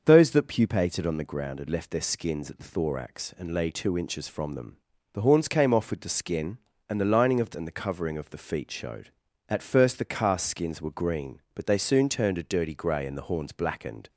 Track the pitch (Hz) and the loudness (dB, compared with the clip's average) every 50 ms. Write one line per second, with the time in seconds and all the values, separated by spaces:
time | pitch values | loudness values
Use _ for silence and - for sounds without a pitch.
0 | _ - 156 165 165 151 - 147 131 - - - 117 - - 101 90 90 - - | _ 10 10 10 10 8 4 2 2 2 2 2 2 2 4 0 0 0 0 -2
1 | 80 82 80 76 73 - - 71 71 69 67 69 71 73 82 82 - _ - 80 | -2 -2 -2 -2 -6 -6 -6 -6 -6 -6 -8 -8 -6 -4 -6 -6 -6 _ -6 -6
2 | - - - - - 85 78 73 71 67 - - - - - 90 82 78 69 65 | -4 -4 -6 -4 -4 -4 -4 -4 -6 -10 -14 -16 -20 -8 -4 -2 -2 -2 -2 -4
3 | 60 - _ - - - - - 90 82 85 87 85 85 - - - 104 87 87 | -8 -10 _ -14 -14 -14 -12 -12 -10 -4 -2 -2 -2 -2 -4 -2 -2 -2 -2 -2
4 | 85 - - - 73 - - - 78 73 71 64 58 55 - _ _ _ _ _ | -4 -4 -8 -10 -10 -10 -8 -8 -6 -6 -6 -10 -12 -14 -18 _ _ _ _ _
5 | _ _ _ 101 104 131 147 151 - - - 160 143 131 120 110 101 - 104 85 | _ _ _ 0 4 4 4 4 4 0 2 2 4 4 4 2 2 0 -8 -8
6 | - - - - - - 87 80 78 82 113 - _ _ _ _ _ - 104 104 | -6 -8 -8 -6 -4 -4 -4 -2 -4 -6 -8 -10 _ _ _ _ _ -6 -2 0
7 | 98 101 107 113 123 127 131 123 117 107 - 82 82 82 - - - 101 87 87 | 2 2 4 4 4 4 2 0 -2 2 4 2 2 2 -4 -6 -4 -4 -2 -2
8 | 85 80 78 76 76 _ - - - - 85 76 64 - - - - 62 57 52 | -4 -4 -4 -6 -8 _ -14 -16 -6 -4 -4 -4 -4 -6 -10 -8 -8 -8 -10 -10
9 | 50 - _ _ _ _ _ _ _ _ 107 101 - - - 131 127 123 - - | -14 -18 _ _ _ _ _ _ _ _ -4 -4 -4 2 6 6 6 6 4 -4
10 | 113 _ - - 113 101 95 90 - - - - 85 82 80 - 78 78 71 - | -8 _ -4 0 2 2 2 2 -2 -8 -6 -4 -6 -6 -6 -6 -8 -8 -6 -2
11 | 87 85 82 76 69 67 - - _ _ _ - 85 - 104 101 - - 139 135 | -2 -2 -2 -2 -6 -8 -12 -16 _ _ _ -8 -2 0 0 0 2 2 2 2
12 | 139 139 - - 113 101 92 87 80 _ 101 90 85 78 78 - - 85 78 76 | 2 2 0 0 0 0 0 -2 -4 _ -2 -2 -2 -2 -6 -4 -2 -2 -2 -2
13 | 69 67 69 69 67 - 92 80 73 - - - 82 80 80 - - 60 55 55 | -4 -6 -8 -8 -6 -4 -4 -4 -4 -8 -6 -4 -4 -4 -4 -6 -10 -12 -12 -12
14 | 52 - _ | -18 -20 _